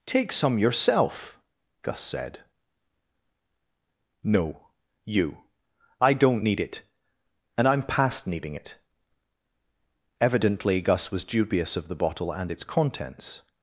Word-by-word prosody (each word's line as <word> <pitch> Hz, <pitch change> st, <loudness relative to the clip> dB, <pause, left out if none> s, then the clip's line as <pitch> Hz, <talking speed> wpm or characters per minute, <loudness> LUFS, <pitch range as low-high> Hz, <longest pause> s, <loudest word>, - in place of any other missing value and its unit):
"Take 260 Hz, -1 st, 0 dB
some 130 Hz, -7 st, +3 dB
yourself," 115 Hz, +3 st, +3 dB, 0.4 s
Gus -, -, -5 dB
said. 60 Hz, -1 st, -5 dB, 1.8 s
"No; 90 Hz, -8 st, -1 dB, 0.4 s
you. -, -, -2 dB, 0.6 s
I 130 Hz, +2 st, +7 dB
don't 130 Hz, -5 st, +3 dB
need 105 Hz, -2 st, +1 dB
it." -, -, -6 dB, 0.7 s
"And 120 Hz, +3 st, +3 dB
I'm 135 Hz, 0 st, +4 dB
past 135 Hz, -1 st, +1 dB
needing 80 Hz, -4 st, -6 dB
it." 70 Hz, -, -11 dB, 1.4 s
Evidently 105 Hz, -6 st, +2 dB
Gus -, -, +2 dB
was 95 Hz, -1 st, 0 dB
dubious 100 Hz, -8 st, 0 dB
of 85 Hz, -3 st, -6 dB
the 90 Hz, -, -8 dB
bottle -, -, -3 dB
and 95 Hz, -2 st, -7 dB
its 85 Hz, -, -6 dB
contents. 155 Hz, -5 st, -3 dB
110 Hz, 115 wpm, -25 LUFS, 90-130 Hz, 1.8 s, I